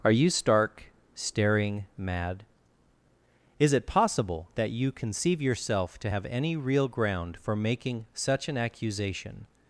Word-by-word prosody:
"Are 110 - +7
you 135 +11 +6
stark, 110 - +3 0.3
staring 105 -1 +1
mad? 90 +1 -4 1.1
Is 145 -1 +5
it 130 - +3
possible 90 - +2
that 110 -3 0
you 130 +3 -1
conceive 140 - -1
yourself 105 -7 -1
to 105 - -3
have 100 -2 -3
any 150 +7 -1
real 135 -1 +2
ground 95 -8 -2
for 110 - -2
making 115 +1 -2
such 135 +5 0
an 140 - -3
accusation 105 -5 -4
110 Hz, 135 wpm, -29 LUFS, 100-135 Hz, 1.1 s, Are